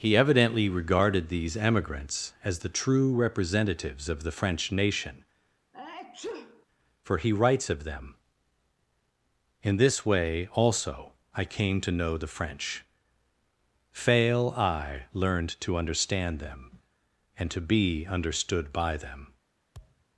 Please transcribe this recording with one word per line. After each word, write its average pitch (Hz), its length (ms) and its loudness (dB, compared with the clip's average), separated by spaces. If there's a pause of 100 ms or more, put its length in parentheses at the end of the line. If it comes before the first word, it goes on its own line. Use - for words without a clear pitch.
He 107 160 6
evidently 117 500 6
regarded 90 600 2
these 82 260 -2
emigrants 104 760 -2 (100)
as 92 180 -4
the 95 100 -6
true 131 440 0
representatives 98 960 0
of 78 160 -6
the 82 80 -4
French 90 420 -2
nation, - 540 -2 (1800)
for 98 140 -2
he 110 160 0
writes 120 380 2
of 76 140 -4
them:" 69 320 -12 (1500)
In 101 160 2
this 127 260 4
way 87 440 2
also 110 680 0 (180)
I 95 120 -2
came 98 380 0
to 92 100 -2
know 82 260 -2
the 78 80 -6
French; - 560 -8 (1080)
fail 120 640 4
I 76 560 -2
learned 92 480 0
to 90 160 -2
understand 82 640 -2
them, - 400 -14 (580)
and 87 140 -2
to 95 80 -4
be 85 440 2
understood 82 680 -2
by 82 240 -2
them." 69 360 -14 (840)